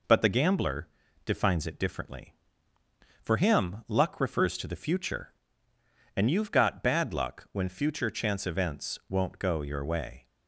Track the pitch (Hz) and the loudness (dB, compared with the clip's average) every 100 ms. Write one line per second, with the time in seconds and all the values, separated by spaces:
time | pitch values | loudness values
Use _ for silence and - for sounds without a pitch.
0 | - 113 107 107 165 190 85 69 - _ | 4 4 6 2 2 2 0 -2 -8 _
1 | _ _ - 101 101 85 78 76 95 - | _ _ -6 0 2 2 -2 -4 -4 -4
2 | - 64 50 _ _ _ _ _ _ _ | -10 -12 -14 _ _ _ _ _ _ _
3 | _ _ - 110 208 190 90 104 - 110 | _ _ -2 2 4 4 2 -6 -2 2
4 | 160 - 131 - 180 - 82 82 - 185 | 2 0 -2 0 0 -2 -8 -6 -2 -2
5 | - - - _ _ _ _ _ _ _ | -2 -6 -8 _ _ _ _ _ _ _
6 | _ - 110 185 214 135 110 - 123 151 | _ 0 2 2 2 2 2 2 0 0
7 | 139 78 62 - - 101 92 - 147 151 | -2 -2 -4 -6 -8 -4 -4 -2 -4 -2
8 | 117 - 107 98 92 85 87 - - - | -6 -2 -2 -2 -2 0 -2 -2 -8 -10
9 | _ 95 92 - 95 80 73 73 71 82 | _ -2 -2 -2 -2 0 -2 -4 -2 -4
10 | 60 64 _ _ | -4 -12 _ _